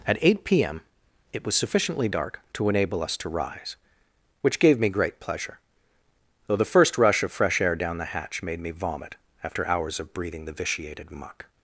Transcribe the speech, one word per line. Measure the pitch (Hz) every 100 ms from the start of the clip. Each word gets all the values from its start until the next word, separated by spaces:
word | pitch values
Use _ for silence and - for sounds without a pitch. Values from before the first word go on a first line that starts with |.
| -
At | 104
eight | 165 208
P | - 185
M | 85 80 _ _ _ _ _
it | 113
was | -
sufficiently | - 120 202 - 165 113
dark | 90 78 - _
to | - 104
enable | 101 95 87
us | 80 -
to | 82
rise, | 82 69 - - - _ _ _ _ _ _
which | 139 -
gave | 165 127
me | 110
great | 95 87 -
pleasure, | - 85 - - _ _ _ _ _ _ _ _ -
though | 104
the | 110
first | 185 160 -
rush | 110 -
of | 95
fresh | - 98 -
air | 92 82
down | 85 85
the | 80 90
hatch | 80 -
made | 90 85
me | 82
vomit | 82 90 76 - - _ _
after | 80 - 85
hours | 87 80 80
of | 76
breathing | - 87 80 78
the |
vitiated | 78 90 - 76 76 78
muck. | 71 69 - - _